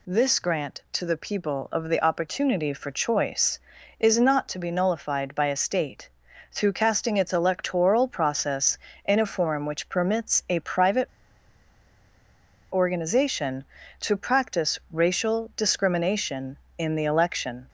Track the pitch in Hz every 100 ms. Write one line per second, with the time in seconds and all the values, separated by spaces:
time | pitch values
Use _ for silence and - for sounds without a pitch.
0 | - 185 262 - 180 160 143 - _ -
1 | 170 165 - 208 160 139 - 165 160 160
2 | 156 - 165 - 285 190 151 139 143 -
3 | - 226 143 - - - _ - - -
4 | 220 220 247 277 - 185 170 175 185 170
5 | - 143 139 147 147 139 - 190 147 -
6 | - _ - - - - 202 190 220 208
7 | 233 208 180 175 175 180 - 180 180 226
8 | 254 - 151 147 147 139 - - - -
9 | - 202 214 - 165 147 147 151 - 180
10 | 180 220 220 - - 170 - - 185 226
11 | 247 _ _ _ _ _ _ _ _ _
12 | _ _ _ _ _ _ _ 190 180 175
13 | 160 233 277 - 139 131 - - - -
14 | - 202 - 262 254 175 156 - - 160
15 | 170 180 220 226 226 - 214 - 196 175
16 | 170 208 - 135 131 143 _ - 160 156
17 | 151 156 175 - 127 123 131